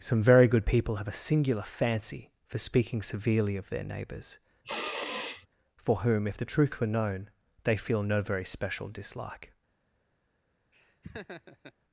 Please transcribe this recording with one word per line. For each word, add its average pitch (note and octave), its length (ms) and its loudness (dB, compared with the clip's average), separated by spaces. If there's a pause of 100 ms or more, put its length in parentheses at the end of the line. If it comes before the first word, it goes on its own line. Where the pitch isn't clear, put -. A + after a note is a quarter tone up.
Some A2 220 2
very B2+ 240 10
good A2+ 180 4
people A#2 320 2
have G#2 140 -6
a - 120 -4
singular C3+ 400 0
fancy A#2 680 -2 (140)
for - 120 -8
speaking A#2 440 0
severely G#2 560 0
of F2+ 100 -10
their - 160 -6
neighbours, G2+ 540 -10 (1400)
for A2 220 0
whom, G#2+ 280 2
if G2+ 100 -4
the A#2 120 -6
truth - 340 2
were A#2 60 2
known, G#2+ 420 -2 (360)
they A2+ 120 4
feel G#2+ 280 0
no G#2 180 2
very F#2+ 220 -2
special G2 440 -6
dislike. G#2+ 680 -12 (2250)